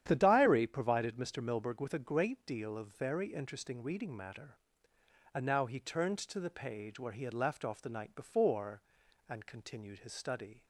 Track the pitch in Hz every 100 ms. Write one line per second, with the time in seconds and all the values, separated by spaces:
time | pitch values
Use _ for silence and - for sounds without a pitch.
0 | - 147 196 233 269 123 - 143 120 117
1 | 113 117 123 - 117 117 120 117 139 131
2 | 123 147 208 262 - 120 107 107 104 -
3 | 131 160 202 - 135 127 - 123 120 196
4 | 208 110 95 98 147 - _ _ _ _
5 | _ _ _ 143 131 139 123 127 - 165
6 | 175 202 - 208 175 - 131 107 104 107
7 | 123 107 127 117 135 - 123 107 127 113
8 | 107 - - 226 220 107 101 104 _ _
9 | _ _ - 117 - 117 - 113 101 101
10 | 117 - - 123 104 117